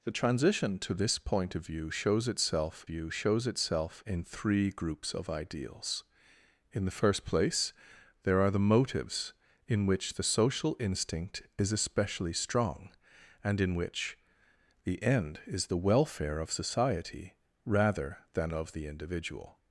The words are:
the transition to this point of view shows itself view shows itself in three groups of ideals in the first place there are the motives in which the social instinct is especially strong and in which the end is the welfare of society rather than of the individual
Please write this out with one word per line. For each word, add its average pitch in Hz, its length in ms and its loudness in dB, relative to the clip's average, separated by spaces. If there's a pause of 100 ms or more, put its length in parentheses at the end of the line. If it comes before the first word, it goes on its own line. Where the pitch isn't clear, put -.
the 117 80 -4
transition 123 680 2
to - 160 -2
this 101 240 0
point 92 340 0
of 80 100 -4
view 80 280 -6
shows 110 360 2
itself 80 600 -2
view 80 280 -6
shows 113 360 0
itself 82 600 -2
in 90 160 -2
three 101 480 2
groups 82 460 -4
of 82 160 -6
ideals - 720 -8 (680)
in 95 120 -2
the 92 120 -2
first - 280 2
place - 480 2 (500)
there 95 160 4
are 98 120 4
the 101 160 2
motives 107 680 2 (340)
in 104 200 2
which 95 260 2
the - 100 -6
social 135 560 2
instinct 92 600 -4 (160)
is 101 160 0
especially 98 600 -2
strong 98 560 -2 (520)
and 104 180 2
in 92 120 4
which - 460 -4 (680)
the 92 160 -2
end 104 460 0
is 135 220 -4
the 87 140 0
welfare 98 560 2
of 80 140 -4
society 101 800 -2 (320)
rather 101 540 2 (160)
than 82 180 0
of 80 200 -4
the 78 140 -6
individual 78 720 -8 (120)